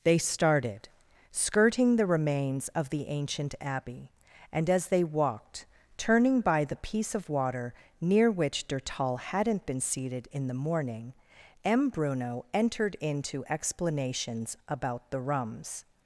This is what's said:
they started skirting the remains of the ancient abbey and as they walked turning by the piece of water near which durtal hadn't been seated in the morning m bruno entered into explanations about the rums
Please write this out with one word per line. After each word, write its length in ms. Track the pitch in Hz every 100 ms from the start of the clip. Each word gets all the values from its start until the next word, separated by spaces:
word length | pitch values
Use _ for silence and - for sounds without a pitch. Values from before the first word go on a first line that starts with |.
they 140 | 165 165
started 720 | - - 165 151 120 98 - _ _ _ _
skirting 640 | - - 208 226 233 247
the 100 | 233
remains 640 | 196 165 151 143 139 135 -
of 200 | - 143
the 180 | 151 -
ancient 460 | 147 143 - 143 -
abbey 480 | 143 135 123 127 135 _ _ - -
and 180 | 156 165
as 180 | 185 -
they 160 | 180
walked 640 | 170 151 143 107 _ - - _ _ -
turning 440 | - 226 254 262
by 240 | 208 160
the 100 | 143
piece 380 | 156 - 214 214
of 160 | 220 170
water 440 | 143 131 123 123 - - _
near 320 | 170 208 233
which 360 | 185 143 - -
durtal 500 | 135 - - 131 123
hadn't 500 | - 185 214 202 -
been 120 | 131
seated 480 | - - 131 127 -
in 160 | 143 131
the 80 |
morning 580 | 127 147 170 131 113 117 - _ - - _
m 260 | 185 233 277
bruno 560 | 170 147 131 123 120 -
entered 420 | 196 226 - 208 -
into 460 | 151 143 - 139 -
explanations 1080 | 151 - - 175 147 131 131 - 113 113 - -
about 440 | 139 135 120 _
the 80 | 135
rums 680 | 127 143 113 120 - - - _